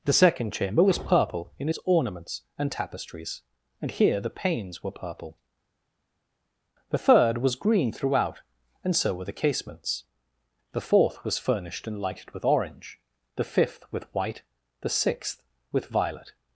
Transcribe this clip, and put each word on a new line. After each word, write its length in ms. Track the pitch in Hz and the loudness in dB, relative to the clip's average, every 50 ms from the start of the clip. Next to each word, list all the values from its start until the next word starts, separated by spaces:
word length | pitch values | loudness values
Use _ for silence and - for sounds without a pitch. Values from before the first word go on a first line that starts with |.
| _ | _
The 80 | - 135 | 2 4
second 380 | - 185 175 - - 120 107 | 6 6 6 6 2 -4 -4
chamber 300 | - - 104 95 101 147 | -2 -2 -2 2 4 4
was 160 | 190 202 175 | 4 4 2
purple 560 | - - - 185 151 110 - - 87 85 - - - | 0 2 2 4 4 4 2 -2 -6 -6 -8 -10 -6
in 100 | 139 | -4
its 120 | 156 165 - _ | -4 -4 -4 _
ornaments 580 | 185 185 165 135 107 92 87 85 - - - _ _ _ | 2 2 2 2 0 -4 -8 -10 -12 -14 -14 _ _ _
and 140 | - 143 139 | -4 -4 -4
tapestries, 720 | - - 92 - - 90 - - - 80 82 - - - _ _ _ _ _ _ _ _ | -2 -4 -4 -4 -6 -12 -12 -12 -12 -10 -10 -10 -12 -12 _ _ _ _ _ _ _ _
and 80 | 170 131 | -8 -8
here 300 | - - 220 170 110 101 | 0 2 2 4 4 0
the 100 | 113 113 | -2 -4
panes 500 | - - - 185 170 123 101 92 87 - | -6 -2 -2 -2 -2 -2 -6 -8 -12 -8
were 120 | - 98 | -8 -8
purple. 440 | - - - 87 85 - 85 80 78 _ _ _ _ _ _ _ _ _ _ _ _ _ _ _ _ _ _ _ _ _ _ _ _ _ _ _ _ _ _ _ | -8 -6 -8 -8 -8 -8 -12 -14 -14 _ _ _ _ _ _ _ _ _ _ _ _ _ _ _ _ _ _ _ _ _ _ _ _ _ _ _ _ _ _ _
The 80 | - 135 | -6 0
third 400 | - - 254 180 123 113 117 117 | 6 6 8 8 8 4 2 2
was 160 | 123 135 - | 0 0 0
green 380 | - - 208 226 196 139 117 | 0 0 2 4 4 2 0
throughout, 480 | - - - 135 139 123 101 85 - - _ _ _ _ _ _ _ _ | 0 0 0 2 2 2 2 0 -4 -10 _ _ _ _ _ _ _ _
and 120 | - 185 180 | -2 -2 0
so 200 | - - 107 92 | 0 0 -2 -2
were 100 | 90 92 | -2 -6
the 80 | 95 | -8
casements. 720 | - - - 151 131 - - 92 87 82 _ - - - _ _ _ _ _ _ _ _ _ _ _ _ _ _ | -6 -2 -2 -2 -2 -2 -8 -10 -14 -10 _ -8 -8 -8 _ _ _ _ _ _ _ _ _ _ _ _ _ _
The 80 | - 135 | -6 -6
fourth 420 | - - 208 202 147 95 - - | 0 4 4 6 6 4 0 -4
was 160 | - 113 - - | -6 -4 -4 -2
furnished 480 | - - 120 101 92 87 - - - | -2 -2 -2 -2 -2 -8 -10 -10 -8
and 140 | 110 107 101 | -8 -6 -4
lighted 320 | 98 92 90 - - - | -4 -4 -4 -6 -14 -12
with 120 | - 95 - | -12 -2 0
orange, 560 | 127 147 135 98 80 76 76 - - - _ _ _ _ _ _ _ _ | 2 2 2 0 -4 -8 -16 -18 -18 -20 _ _ _ _ _ _ _ _
the 80 | - 127 | -4 -4
fifth 400 | - - 196 156 - - - - _ | 0 2 2 2 2 0 -18 -14 _
with 200 | - 98 - _ | -8 -8 -8 _
white, 300 | - 98 95 110 110 - _ _ _ _ _ _ _ _ | -4 -4 -2 -2 -6 -10 _ _ _ _ _ _ _ _
the 80 | - 123 | -6 -4
sixth 540 | - - - - - - - - - _ _ _ _ _ _ _ | -2 0 0 -2 -2 -2 -8 -10 -12 _ _ _ _ _ _ _
with 160 | - 131 - | -4 -4 -4
violet. 460 | - 110 107 90 85 80 71 - - _ _ _ _ _ | 0 -2 0 0 0 -4 -10 -14 -20 _ _ _ _ _